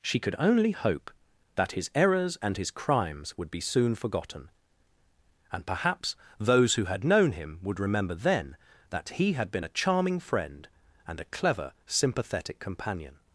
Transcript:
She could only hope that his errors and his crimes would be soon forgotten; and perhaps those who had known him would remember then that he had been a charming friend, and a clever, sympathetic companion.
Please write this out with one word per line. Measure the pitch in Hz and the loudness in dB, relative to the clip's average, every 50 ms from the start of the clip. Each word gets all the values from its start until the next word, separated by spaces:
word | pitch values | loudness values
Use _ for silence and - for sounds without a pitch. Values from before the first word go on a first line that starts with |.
She | - - - 127 | -4 0 -2 0
could | - - 90 - | 0 -2 -2 2
only | 156 202 240 233 214 226 | 2 4 4 4 4 2
hope | 190 - - 107 82 69 _ - - _ _ _ _ _ _ _ _ | 0 2 0 0 0 0 _ -14 -20 _ _ _ _ _ _ _ _
that | - 95 - | 0 0 0
his | - 92 87 - - | 0 -6 -6 -2 2
errors | 139 180 196 185 185 180 180 175 - | 4 4 4 4 2 0 -2 -4 -2
and | - 101 95 | -2 -2 -2
his | 101 92 - | -2 -4 -6
crimes | _ - - - 143 120 95 80 73 73 76 - - | _ -4 2 2 4 4 4 0 -4 -8 -12 -12 -8
would | - 87 80 | -8 -8 -6
be | - 85 | -6 -6
soon | - - - 131 120 120 113 | -6 0 2 4 4 4 2
forgotten; | - - 110 - 85 - - - - - - _ _ _ _ _ _ _ _ _ _ _ _ _ _ _ _ _ _ _ _ | 0 -2 -2 -2 -4 -4 -6 -14 -16 -16 -16 _ _ _ _ _ _ _ _ _ _ _ _ _ _ _ _ _ _ _ _
and | - 95 87 | -8 -8 -4
perhaps | - 95 - - 175 185 - - - - _ - - - - | -4 -6 0 0 -2 -2 -2 -6 -8 -8 _ -20 -20 -10 -2
those | 107 110 123 127 123 117 - | 2 6 6 6 6 6 4
who | 120 101 | 0 0
had | 85 92 87 101 | 0 -2 -2 2
known | 156 196 220 196 147 | 4 6 6 6 4
him | 87 78 76 76 78 85 | 2 -4 -8 -10 -10 -6
would | 95 98 98 95 | -4 -4 -2 0
remember | 98 98 101 104 101 87 87 | 0 0 2 0 0 -2 -4
then | 82 113 175 190 123 76 67 71 _ _ _ - - _ _ | 0 0 0 2 2 -2 -8 -14 _ _ _ -20 -20 _ _
that | - 82 - - | -8 -8 -8 -8
he | - - 185 208 180 | -2 0 2 2 2
had | 131 110 92 | 0 -4 -4
been | - 92 | -4 -6
a | 76 - | -6 -4
charming | _ - - 190 185 185 185 185 185 175 | _ -2 0 2 2 2 2 0 -2 -4
friend, | - - - 104 80 71 71 73 73 - _ _ _ _ _ _ _ - | -4 -2 -2 -2 -2 -4 -10 -16 -18 -20 _ _ _ _ _ _ _ -10
and | 82 - | -10 -10
a | - | -10
clever, | _ - - - 175 131 - 73 65 - _ _ | _ -8 0 0 0 0 0 -6 -10 -12 _ _
sympathetic | - - - - 131 - - 113 - - 90 - - - _ | -4 0 2 2 2 0 -2 -4 -4 -6 -6 -6 -8 -12 _
companion. | - 101 90 - - 110 98 87 76 65 69 _ _ _ | -8 -10 -8 -6 -6 -6 -6 -6 -8 -12 -16 _ _ _